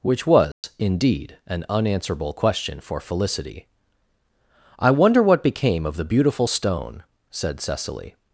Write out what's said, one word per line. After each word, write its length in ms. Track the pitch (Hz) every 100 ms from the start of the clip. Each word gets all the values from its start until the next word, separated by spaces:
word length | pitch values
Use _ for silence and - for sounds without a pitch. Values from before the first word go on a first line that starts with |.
Which 240 | 123 127
was, 460 | 160 156 80 - - -
indeed, 580 | 104 90 139 80 - -
an 180 | - 87 80
unanswerable 640 | 104 110 98 - 73 76
question 460 | - 113 101 - 71
for 200 | - 73
Felicity. 680 | - 87 98 - 76 - _ _ _ _ _ _ _ _ _ _ _ -
"I 100 | 127
wonder 320 | 139 202 240
what 220 | 202 170
became 420 | 147 - - 85
of 100 | 78
the 160 | 78 78
beautiful 360 | 120 143 - 95
stone?" 580 | - 101 85 58 - _ _ _
said 300 | - 80 71
Cecily. 560 | - 71 - 58 50 _ _